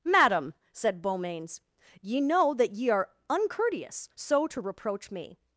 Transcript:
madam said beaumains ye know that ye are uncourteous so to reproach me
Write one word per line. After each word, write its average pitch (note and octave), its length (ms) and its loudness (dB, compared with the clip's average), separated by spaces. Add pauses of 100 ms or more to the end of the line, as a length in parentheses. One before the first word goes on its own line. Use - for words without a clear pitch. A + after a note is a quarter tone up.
madam A3+ 500 4 (180)
said F#3+ 300 -2
beaumains F3 580 -6 (420)
ye A3+ 180 -2
know D4 340 4
that A#3 180 2
ye A#3 180 -2
are G3 200 2 (200)
uncourteous G4 840 -2
so D4 320 0
to C4+ 140 -8
reproach G3 500 -8
me F3+ 260 -12 (180)